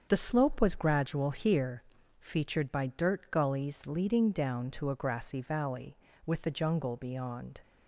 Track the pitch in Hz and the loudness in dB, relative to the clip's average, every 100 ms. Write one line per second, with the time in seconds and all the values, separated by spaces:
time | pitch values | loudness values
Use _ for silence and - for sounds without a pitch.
0 | _ 202 - 240 285 - 202 - 156 147 | _ 0 4 4 4 6 2 4 2 2
1 | 135 143 139 139 214 165 127 123 - - | 2 0 -2 0 2 2 2 -6 -16 -20
2 | _ _ - 160 147 160 139 143 135 - | _ _ -4 -2 0 0 0 -2 -2 0
3 | 175 196 - 160 139 135 143 - - 151 | 0 0 -2 2 2 0 -4 -6 -6 -2
4 | 196 233 226 185 135 123 123 - 143 135 | 2 4 4 2 0 -2 -4 -4 -4 -2
5 | 135 117 - 135 127 156 143 127 123 - | -2 -4 -6 -8 -4 -4 -2 -6 -10 -18
6 | _ - - 165 165 139 160 165 135 120 | _ -12 -4 -2 -2 -2 0 0 -2 -6
7 | 127 127 127 120 127 139 - _ | -6 -6 -6 -8 -10 -16 -20 _